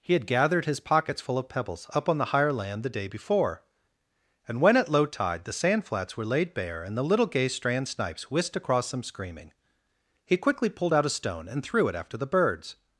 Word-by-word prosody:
He 180 - +1
had 175 - +2
gathered 145 +7 +3
his 150 -2 -1
pockets 160 +2 +1
full 130 -2 -3
of 130 0 -3
pebbles 85 -11 -6
up 150 +4 0
on 165 - +3
the 140 - -2
higher 145 +1 +4
land 100 -4 -5
the 135 - -3
day 105 -6 -5
before, 110 - -1 0.8
and 120 +3 -5
when 210 +8 +8
at 255 - +4
low 150 -1 +4
tide 85 - -4
the - - -9
sand 205 +5 +2
flats 95 -1 -5
were 115 - -5
laid 155 +10 0
bare 85 - -5
and 105 +5 -8
the 130 - 0
little 215 - +4
gay 130 -6 +1
strand 130 0 -1
snipes 95 -11 -6
whisked 170 +4 -1
across 125 -1 0
them 125 - -5
screaming, 90 -8 -11 0.7
he 180 - +3
quickly 275 -2 +1
pulled 175 -4 -1
out 150 -1 +5
a - - 0
stone 85 -9 -4
and 140 +4 -5
threw 210 - +2
it - - -4
after - - -9
the 140 - -4
birds. 180 +6 +1
135 Hz, 225 wpm, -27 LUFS, 115-170 Hz, 0.8 s, when